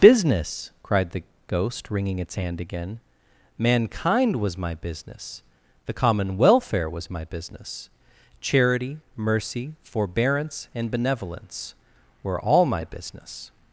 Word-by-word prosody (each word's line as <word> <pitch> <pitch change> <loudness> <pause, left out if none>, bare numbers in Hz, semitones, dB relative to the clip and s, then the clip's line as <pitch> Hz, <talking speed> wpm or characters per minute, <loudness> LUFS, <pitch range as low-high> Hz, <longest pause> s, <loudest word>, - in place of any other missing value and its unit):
"Business!" 175 - +8
cried 95 -4 +1
the - - -6 0.2
Ghost, 105 +8 -2
wringing 100 -2 -1
its 90 +1 -6
hand 90 -3 -4
again. 90 +6 -7 0.6
"Mankind 125 - +3
was 100 -5 -2
my 85 -3 -3
business. 80 -1 -10 0.4
The - - -3
common 100 -6 +2
welfare 120 - +5
was 85 +1 -8
my 80 -3 -6
business; 85 +1 -10 0.5
charity, 125 +2 +2 0.2
mercy, 110 +6 -2
forbearance, 135 - -1
and 115 -1 -3
benevolence, 120 -7 -3 0.5
were, - - -2
all, - - +6
my - - -1
business. - - -12
110 Hz, 120 wpm, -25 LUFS, 90-125 Hz, 0.6 s, Business